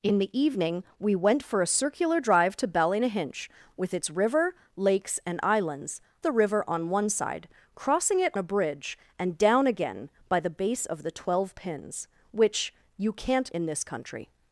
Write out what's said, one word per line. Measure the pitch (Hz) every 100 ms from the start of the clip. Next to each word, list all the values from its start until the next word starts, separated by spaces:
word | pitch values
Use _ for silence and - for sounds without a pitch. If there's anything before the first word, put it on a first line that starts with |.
In | 202 202
the | 196 247
evening | 294 226 165 175 - _
we | 208
went | 190 196 294
for | - 202
a | 175
circular | - 277 - 339 330
drive | 233 175 175 -
to | 220
Ballynahinch, | 170 165 202 247 202 147 - - - - -
with | 180
its | 180 -
river, | 156 214 302 349 - _
lakes, | - 190 196 - - -
and | 175
islands, | 190 214 160 143 - - _ _
the | 330
river | 233 208 208 -
on | 165 165
one | 196 208
side, | - 131 80 - _ _
crossing | - - 320 - 381
it | 370 202
a |
bridge, | 175 202 160 143 - - _ -
and | 180 160
down | 208 247 269
again | 196 143 98 139 _ _
by | 180
the | 170
base | 156 190 254
of | - 165
the | 151
Twelve | - - 180 190
Pins, | - 190 156 - - - _ _
which | 202 214 - - _ _ -
you | 208
can't | 214 - 262 254
in | 170 165
this | 147
country. | - 120 - 117 - _ _